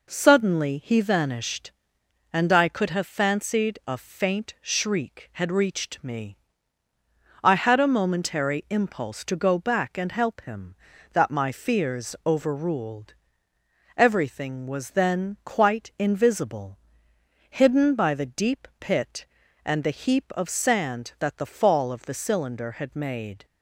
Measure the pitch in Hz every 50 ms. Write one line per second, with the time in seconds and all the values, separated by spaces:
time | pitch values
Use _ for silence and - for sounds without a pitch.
0 | _ _ - - - 294 285 269 220 196 175 160 151 143 139 143 _ - 233 226
1 | 208 202 202 170 151 135 123 117 120 - - - - - _ _ _ _ _ _
2 | _ _ _ _ _ _ - 165 170 170 185 175 170 160 - - 214 190 160 202
3 | 180 - - - 208 196 202 208 - - - 220 220 220 208 - _ - 131 123
4 | - - - - 202 185 190 214 220 - - _ _ - - - - 214 208 180
5 | 123 - _ - - _ _ - 175 170 180 196 202 190 - - - _ - -
6 | - 127 117 113 110 101 98 _ _ _ _ _ _ _ _ _ _ _ _ _
7 | _ _ _ _ _ _ _ - - 190 196 - - 247 247 254 285 285 262 220
8 | 190 185 180 175 170 - - 156 139 139 143 151 - _ 208 208 202 175 - -
9 | 123 107 107 - - - 190 160 - 190 180 175 - 240 240 214 139 - _ -
10 | 180 180 - 214 233 226 - - - - 110 98 95 90 92 _ _ - - -
11 | - _ _ 170 160 - 147 147 135 135 127 - - - 240 214 165 131 127 123
12 | 113 - - - _ 165 160 151 - 156 143 139 160 175 160 131 113 110 110 107
13 | 107 - - _ _ _ _ _ _ _ _ _ _ _ _ _ _ _ _ -
14 | 226 247 214 196 151 127 - - 139 135 131 131 131 127 135 139 127 - _ 196
15 | 185 180 180 180 190 196 202 _ _ - - - 214 202 214 226 _ - _ -
16 | 202 202 202 190 233 240 214 - 147 107 113 107 98 95 98 _ _ _ _ _
17 | _ _ _ _ _ _ _ _ _ _ - - 262 269 247 277 285 294 277 220
18 | 190 156 147 135 143 127 - - 196 233 269 _ - _ _ _ - - 190 139
19 | 117 _ _ - - _ _ _ _ _ _ _ _ - 151 151 143 156 143 -
20 | - 254 254 269 _ _ - - 185 - - - - 254 233 208 165 135 123 120
21 | 120 - _ _ 151 147 _ - 143 - - - 220 208 170 147 131 123 127 117
22 | - - 131 - - - 214 185 143 127 120 113 117 117 113 - 147 131 _ 147
23 | 147 139 127 117 110 104 98 98 - _ _ _